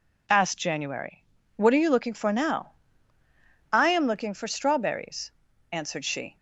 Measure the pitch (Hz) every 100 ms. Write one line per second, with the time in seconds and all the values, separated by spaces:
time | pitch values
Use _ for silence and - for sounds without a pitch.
0 | _ _ _ 202 185 - 180 151 143 131
1 | - - _ _ _ - 214 277 330 247
2 | 240 214 214 208 311 - - _ _ _
3 | _ _ _ _ _ _ _ 220 302 349
4 | 269 208 214 190 220 - 277 294 185 -
5 | - - - _ _ _ _ 165 151 151
6 | 135 135 113 _